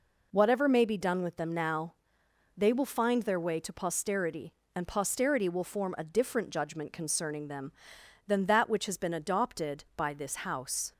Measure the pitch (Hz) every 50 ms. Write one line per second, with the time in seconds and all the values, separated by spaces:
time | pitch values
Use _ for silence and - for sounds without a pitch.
0 | _ _ _ _ _ _ - 196 208 214 254 247 285 285 254 240 233 208 220 190
1 | 185 185 180 185 180 170 - - 165 165 170 170 160 160 160 156 160 170 _ _
2 | _ _ _ _ _ _ _ _ _ _ _ - 202 208 247 247 277 - - -
3 | 226 233 247 247 196 214 190 175 165 175 160 165 - - 170 - 190 175 - -
4 | - 214 196 196 180 165 165 156 - 170 _ _ _ _ _ 180 175 - - 208
5 | 196 - - - 254 277 294 247 202 175 170 180 175 - - 208 196 185 185 -
6 | 160 156 - 214 262 - - 233 180 - - 165 147 151 - 156 151 - - -
7 | 165 151 - - 175 151 151 151 151 143 143 139 135 147 _ _ - - - -
8 | - - - _ _ - 202 196 190 180 214 220 240 - 220 196 - - 180 -
9 | - 170 170 165 156 - 185 202 247 247 - - 165 147 143 147 - _ _ -
10 | 160 147 147 143 139 139 - - - 185 160 131 127 - - - - - _